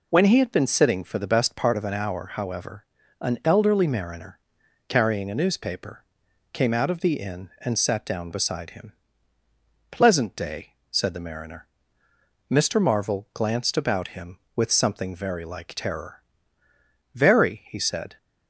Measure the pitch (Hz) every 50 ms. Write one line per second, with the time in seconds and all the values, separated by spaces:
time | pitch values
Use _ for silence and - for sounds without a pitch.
0 | _ _ - 170 196 196 226 262 262 - - 160 139 - - - 151 123 98 92
1 | 85 - - 101 101 95 110 117 127 - _ - - 120 113 104 104 101 98 104
2 | 104 107 92 87 92 92 - - 101 92 90 90 - - 101 101 _ _ _ _
3 | _ _ _ _ - 131 123 - - 160 175 208 202 208 208 196 185 156 127 104
4 | 90 85 85 85 90 92 - _ _ _ _ _ _ _ _ _ _ _ - 131
5 | 113 110 110 101 98 98 101 123 170 190 175 - - 92 90 - - - - -
6 | _ _ _ _ _ _ _ _ _ _ - - 135 117 117 117 127 156 180 165
7 | - 175 151 117 101 98 90 90 95 - _ _ - 123 117 - - - 117 107
8 | _ - 101 87 87 85 82 98 - - 90 85 85 - - - - 107 _ _
9 | _ _ _ _ _ _ _ _ _ _ _ _ _ _ _ _ _ _ - -
10 | 240 240 190 156 120 98 _ - 90 78 76 76 - _ _ _ _ _ - -
11 | - 95 80 90 87 85 80 80 80 80 87 87 _ _ _ _ _ _ _ _
12 | _ _ _ _ _ _ _ _ _ _ 127 143 156 - - 220 190 139 110 104
13 | 98 - 104 98 104 _ _ - 110 107 113 120 117 - - 156 135 127 107 92
14 | 90 - - 95 87 87 90 _ _ _ _ - 117 - - - - 110 101 -
15 | 95 92 92 87 98 95 90 85 85 82 87 85 82 - - - - 98 85 80
16 | 80 - - _ _ _ _ _ _ _ _ _ _ _ _ _ _ _ _ _
17 | _ _ _ 120 135 175 233 240 151 90 101 - _ - - 101 - - - 82
18 | 82 82 - _ _ _ _ _ _